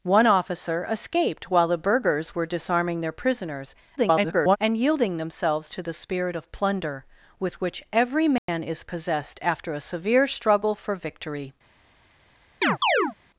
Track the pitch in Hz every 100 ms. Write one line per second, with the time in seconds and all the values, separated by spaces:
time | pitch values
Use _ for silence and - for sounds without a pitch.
0 | 180 202 233 196 - 175 - 165 - 220
1 | - 339 285 160 - 180 170 170 196 240
2 | 190 151 160 170 165 170 - 175 175 170
3 | 160 160 254 247 170 139 135 - _ -
4 | 208 160 151 180 156 202 220 226 269 311
5 | 220 165 165 - 170 151 156 - 170 160
6 | - 180 180 170 - - 196 196 160 135
7 | - - - _ 190 - 180 - - 220
8 | 240 285 320 254 - 170 147 160 - 170
9 | 175 151 135 - 175 160 - 147 - 170
10 | 185 247 277 - 220 208 214 208 - 190
11 | 160 - 160 147 139 _ _ _ _ _
12 | _ _ _ _ _ _ 254 - 1077 523
13 | 311 - _